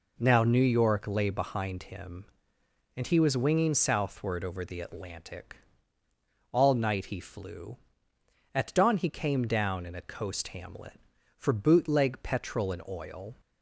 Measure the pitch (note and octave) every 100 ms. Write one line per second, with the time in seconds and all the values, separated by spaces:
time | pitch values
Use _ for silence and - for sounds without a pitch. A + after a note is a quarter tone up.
0 | _ - B2 A#2+ A2+ A#2+ C3 A#2+ A2+ G#2
1 | - G#2 G2+ G2 F2 G#2 F#2+ F#2 - G2
2 | F2+ F2 - _ _ _ _ _ _ -
3 | - E3+ D#3 B2+ C3+ D#3+ D#3+ D3 - A2
4 | G2 - G2+ F2 F#2 F#2 F2+ F2 E2+ F2
5 | F2+ E2+ - - - - _ _ _ _
6 | _ _ _ _ _ B2 C#3 B2+ A2 G2+
7 | - F#2 - - F#2 F2+ F2 - _ _
8 | _ _ _ _ _ C3+ - - G#3+ G#3
9 | E3 - D3+ C#3 A#2 A2 G2+ F#2 F2 F2
10 | - - G2+ - - F2+ F2 F2+ - -
11 | _ _ _ _ - A2 D3 E3+ - D3
12 | C3+ B2 - B2+ - B2 G2 F2 - F2+
13 | D#2+ D#2+ G2 B2+ _ _